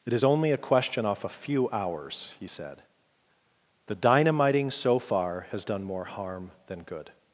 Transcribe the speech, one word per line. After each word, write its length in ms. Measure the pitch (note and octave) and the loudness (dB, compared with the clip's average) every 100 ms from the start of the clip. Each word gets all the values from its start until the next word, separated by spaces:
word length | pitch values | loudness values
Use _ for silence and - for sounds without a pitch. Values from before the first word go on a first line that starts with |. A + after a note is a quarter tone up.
"It 80 | - | 0
is 120 | A#2 | 4
only 280 | C3 D3+ D#3 | 4 6 4
a 60 | C3+ | 0
question 480 | - C3 B2 - | 4 4 4 -2
off 180 | G#2+ G2+ | -2 -2
a 60 | F#2+ | -6
few 400 | - - C#3 B2+ | -10 -2 0 0
hours," 640 | A2 F#2 D#2+ C#2 - - - | 0 -4 -6 -8 -12 -12 -14
he 80 | |
said. 400 | F#2 - D2 C2+ _ _ _ _ _ _ _ _ _ _ - | -12 -10 -12 -14 _ _ _ _ _ _ _ _ _ _ -10
"The 80 | |
dynamiting 760 | G2 A#2+ C3 D#3 D#3 C#3 C#3 C#3 | 2 6 6 4 4 4 2 0
so 280 | - B2+ B2 | -2 2 0
far 480 | - G2+ F2+ F2+ F#2+ | 2 -2 -2 -6 -8
has 120 | G#2+ | -8
done 200 | - G2+ | -6 -6
more 200 | G2 F#2 | -4 -8
harm 460 | F#2 - F#2+ F#2 F#2 - _ | -8 -10 -10 -10 -12 -18 _
than 160 | F2+ | -14
good. 300 | E2+ E2 D2+ - _ | -10 -14 -14 -20 _